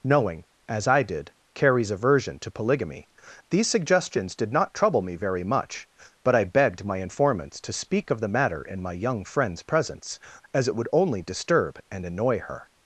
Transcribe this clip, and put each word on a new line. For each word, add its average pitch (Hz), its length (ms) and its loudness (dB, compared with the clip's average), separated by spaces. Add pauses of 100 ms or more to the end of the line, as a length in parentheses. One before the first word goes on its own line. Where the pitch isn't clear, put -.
Knowing, 113 400 2 (240)
as 107 200 -2
I 135 160 4
did, 76 280 -6 (220)
Carrie's 123 380 4
aversion 123 480 2
to - 100 -12
Polygamy, 110 580 -2 (440)
these 214 160 2
suggestions 160 680 0
did 107 160 -2
not 160 220 0
trouble 131 300 2
me 90 120 -6
very 92 280 -2
much; - 440 -4 (360)
but 127 100 6
I 117 100 6
begged 107 400 2
my 98 140 -4
informants 95 640 -2
to - 100 -10
speak - 380 -4
of 117 100 0
the 107 80 0
matter 101 360 0
in 95 180 -8
my 90 120 -6
young 101 320 -4
friend's 104 360 -2
presence - 580 -4 (360)
as 131 120 2
it 85 80 0
would 117 160 -4
only 151 300 2
disturb 92 580 -2 (120)
and 95 120 -8
annoy 98 360 -2
her. - 320 -12 (140)